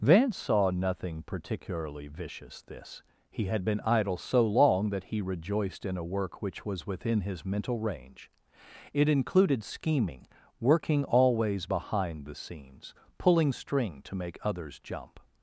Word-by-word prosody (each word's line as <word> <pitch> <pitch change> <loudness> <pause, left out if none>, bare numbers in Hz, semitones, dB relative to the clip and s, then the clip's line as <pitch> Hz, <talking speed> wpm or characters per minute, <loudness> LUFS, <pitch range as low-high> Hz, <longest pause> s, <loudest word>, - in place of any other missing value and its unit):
Vance 215 - +7
saw 100 - +2
nothing 90 -3 -3
particularly 75 -3 -6
vicious 75 - -11
this. - - -14 0.3
He 110 - -3
had 95 0 -1
been 105 +1 0
idle 110 -5 +2
so 125 +6 +3
long 105 -2 +5
that 100 -2 -4
he 110 -1 -3
rejoiced 95 +2 -3
in 95 -2 -2
a 90 - -4
work 95 +1 -4
which 95 -5 -6
was 100 -2 -5
within 105 +3 -1
his 95 -3 -6
mental 105 +5 -2
range. 75 - -7 0.6
It 145 +1 +4
included 145 - +4
scheming, 110 - -2 0.3
working 150 +2 +4
always 115 -8 +3
behind 90 -4 -2
the 75 0 -11
scenes, 70 -5 -13 0.2
pulling 165 -5 +5
string 120 - -2
to - - -10
make 90 -2 -6
others 90 -8 -4
jump. - - -10
100 Hz, 150 wpm, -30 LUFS, 90-120 Hz, 0.6 s, Vance